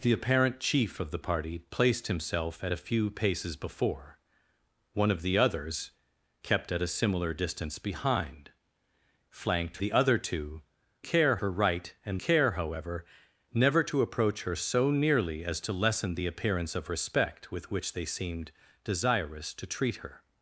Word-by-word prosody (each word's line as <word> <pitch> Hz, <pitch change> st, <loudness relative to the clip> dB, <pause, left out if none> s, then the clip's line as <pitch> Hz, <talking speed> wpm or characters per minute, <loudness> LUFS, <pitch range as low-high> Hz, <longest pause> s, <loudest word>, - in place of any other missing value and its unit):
The 120 Hz, -2 st, +4 dB
apparent 130 Hz, +2 st, +3 dB
chief 130 Hz, -5 st, +1 dB
of -, -, -5 dB
the -, -, -4 dB
party 85 Hz, 0 st, -3 dB
placed 120 Hz, +7 st, +1 dB
himself 80 Hz, -2 st, -3 dB
at 90 Hz, -1 st, 0 dB
a 90 Hz, 0 st, -4 dB
few 110 Hz, -2 st, +1 dB
paces 90 Hz, -6 st, -1 dB
before, -, -, -4 dB, 0.8 s
one 105 Hz, 0 st, +3 dB
of 95 Hz, -5 st, +1 dB
the 95 Hz, +3 st, 0 dB
others 80 Hz, -4 st, +1 dB, 0.5 s
kept -, -, 0 dB
at 85 Hz, 0 st, 0 dB
a 90 Hz, -, 0 dB
similar 90 Hz, -3 st, 0 dB
distance 85 Hz, -1 st, -4 dB
behind, 70 Hz, -3 st, -2 dB, 0.8 s
flanked 85 Hz, 0 st, -2 dB
the 100 Hz, +2 st, -1 dB
other 130 Hz, -4 st, +5 dB
two 80 Hz, -2 st, -5 dB, 0.4 s
care 160 Hz, -5 st, +4 dB
her 100 Hz, -2 st, -1 dB
right 90 Hz, -3 st, 0 dB
and 95 Hz, -3 st, -4 dB
care 145 Hz, -, +4 dB
however, 85 Hz, 0 st, -5 dB, 0.5 s
never 140 Hz, +7 st, +5 dB
to 145 Hz, -3 st, 0 dB
approach 110 Hz, -3 st, +1 dB
her 90 Hz, -, -2 dB
so 125 Hz, +11 st, +2 dB
nearly 120 Hz, -, +2 dB
as 85 Hz, -2 st, -2 dB
to 110 Hz, -, -3 dB
lessen 105 Hz, -2 st, +1 dB
the 90 Hz, 0 st, -2 dB
appearance 85 Hz, -1 st, -2 dB
of -, -, -5 dB
respect -, -, -1 dB
with -, -, -8 dB
which -, -, -3 dB
they -, -, -4 dB
seemed 85 Hz, -3 st, -5 dB, 0.3 s
desirous 90 Hz, -7 st, 0 dB
to -, -, -9 dB
treat -, -, -1 dB
her. -, -, -14 dB
90 Hz, 160 wpm, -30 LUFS, 85-115 Hz, 0.8 s, other